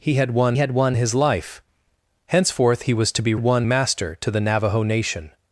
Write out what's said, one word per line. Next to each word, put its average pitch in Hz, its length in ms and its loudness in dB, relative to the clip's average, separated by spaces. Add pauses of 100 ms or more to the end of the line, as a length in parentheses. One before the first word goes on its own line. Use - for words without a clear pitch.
He 151 140 -2
had 127 160 0
won 123 260 2
had 143 160 0
won 127 240 0
his 117 180 0
life! 127 480 -2 (640)
Henceforth 131 560 2
he 127 100 0
was 110 180 0
to - 100 -4
be 110 200 0
won 120 260 2
master 117 540 -2
to - 100 -2
the 104 120 0
Navajo 107 400 0
nation! 107 480 -4 (220)